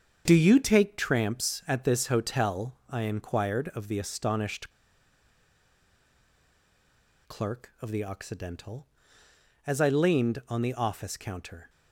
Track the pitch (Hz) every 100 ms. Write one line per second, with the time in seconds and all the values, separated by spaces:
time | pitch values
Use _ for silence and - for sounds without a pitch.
0 | _ _ - 170 165 269 - 214 208 -
1 | - 123 104 123 - - - 131 131 123
2 | - 120 - 135 107 92 120 - _ 123
3 | 110 104 - 117 101 110 156 117 101 104
4 | 95 - 113 107 107 - - _ _ _
5 | _ _ _ _ _ _ _ _ _ _
6 | _ _ _ _ _ _ _ _ _ _
7 | _ _ _ - 104 127 - _ 110 107
8 | 98 98 - 92 90 87 - 123 - _
9 | _ _ _ _ _ _ - 139 147 143
10 | 175 156 117 117 - 117 120 127 113 -
11 | 101 - - 90 - 85 - _ _